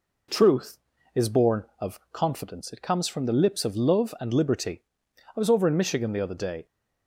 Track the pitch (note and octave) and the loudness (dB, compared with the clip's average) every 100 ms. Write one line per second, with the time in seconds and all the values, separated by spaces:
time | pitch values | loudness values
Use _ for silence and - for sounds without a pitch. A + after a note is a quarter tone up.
0 | _ _ _ - G#3 B2+ - - _ _ | _ _ _ 4 6 4 -4 -20 _ _
1 | _ C3 A2+ B2 A#2 A2 - _ G2 - | _ -4 0 2 4 2 -6 _ -10 -10
2 | _ - D#3+ C3+ - F2 - - - F3+ | _ -4 -4 -4 -12 -12 -14 -14 -4 -2
3 | E3+ - B2 A#2+ G3 - A#2 G2+ B2+ F#3+ | -2 -4 0 2 2 0 -4 0 2 2
4 | A#3 - A#2 B2 D3 - G2 E2 _ _ | 0 -6 -2 0 0 -2 -4 -10 _ _
5 | _ _ - - G#3+ A#3 F3+ D#3 F#3+ C3+ | _ _ -14 -4 2 4 4 2 0 -2
6 | A2+ G#2 F#2+ F2+ F#2+ E2 - _ _ _ | -2 -2 -4 -4 -6 -6 -14 _ _ _